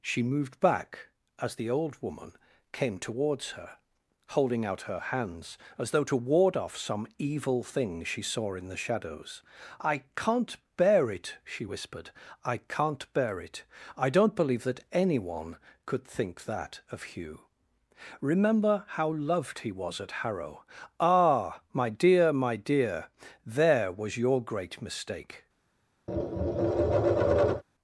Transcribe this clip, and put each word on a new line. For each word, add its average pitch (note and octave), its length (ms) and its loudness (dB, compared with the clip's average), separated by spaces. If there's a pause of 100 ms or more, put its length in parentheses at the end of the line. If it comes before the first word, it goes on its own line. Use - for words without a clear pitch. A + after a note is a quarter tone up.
She - 220 -2
moved C3+ 360 -2
back - 500 2 (280)
as A#2+ 180 -4
the A2+ 140 -6
old C#3+ 320 -2
woman, E2+ 320 -10 (380)
came A2+ 260 -2
towards C3 540 -4
her, - 260 -14 (520)
holding A#2+ 360 2
out G2 160 -4
her F#2 180 -6
hands F#2 580 -6 (200)
as A#2+ 140 -4
though D3+ 140 2
to C#3+ 100 0
ward D3+ 420 2
off F#2 180 -4
some G#2+ 320 -4 (120)
evil C#3 440 -2
thing F2+ 400 -4
she - 180 -6
saw G2+ 340 -4
in F#2 120 -10
the F#2 100 -8
shadows. F2 680 -6 (360)
"I D3+ 200 0 (160)
can't A#3 420 0 (180)
bear F3 360 6
it," - 340 -10
she - 220 -10
whispered; - 460 -10 (340)
"I B2 120 0
can't - 540 -2
bear A2 300 0
it. - 220 -16 (340)
I C3+ 120 2
don't G3+ 260 6
believe C3 280 2
that B2+ 300 -4
anyone, F2+ 640 0 (280)
could B2+ 200 -4
think - 400 -6
that G2 340 -6 (120)
of - 120 -10
Hugh. D#2 440 -12 (720)
Remember G#3 640 4 (100)
how D#3+ 160 2
loved D#3 480 -2
he A2 120 -4
was F#2 280 -6
at - 240 -8
Harrow" D#2+ 400 -6 (360)
"Ah! E3+ 600 4 (140)
my B2 160 2
dear, F3 420 6
my B2+ 240 2
dear, G#2+ 540 0 (360)
there A#2+ 460 4
was G#2 240 -6
your B2 260 2
great G2+ 400 -8
mistake - 640 -10 (2500)